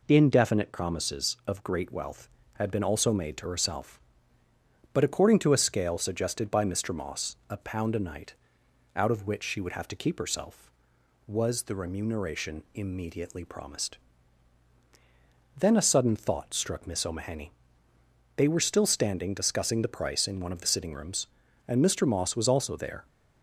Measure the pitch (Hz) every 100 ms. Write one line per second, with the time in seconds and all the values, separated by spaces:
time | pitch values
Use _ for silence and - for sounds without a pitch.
0 | - 151 147 123 110 107 101 - 87 80
1 | - 71 - - - 98 - 87 90 -
2 | 71 - - _ _ - 101 101 95 107
3 | 120 104 78 73 82 90 - 78 - -
4 | _ _ _ _ _ _ _ _ _ 139
5 | 147 - 202 214 151 135 - 104 87 85
6 | - 90 92 - 104 107 104 87 - 82
7 | 69 71 - - _ 101 - 110 110 110
8 | 90 73 - - _ _ _ _ _ 87
9 | 107 110 101 104 - - 87 - - 107
10 | - - - 76 71 - - _ _ _
11 | _ _ - 101 117 120 - 98 90 98
12 | 110 113 90 76 - 78 - - 98 92
13 | 85 82 87 87 82 - 71 78 - -
14 | _ _ _ _ _ _ _ _ _ _
15 | _ _ _ _ _ - 190 220 - 143
16 | 123 107 - 76 - - - 80 - 82
17 | 87 80 - 80 76 _ _ _ _ _
18 | _ _ _ - 143 165 - 208 208 -
19 | 110 90 90 98 - - - 113 107 -
20 | 71 71 - 95 90 87 - 98 85 71
21 | 78 98 - _ _ _ - 123 180 -
22 | 160 98 92 120 113 135 - 85 - -
23 | - _ _ _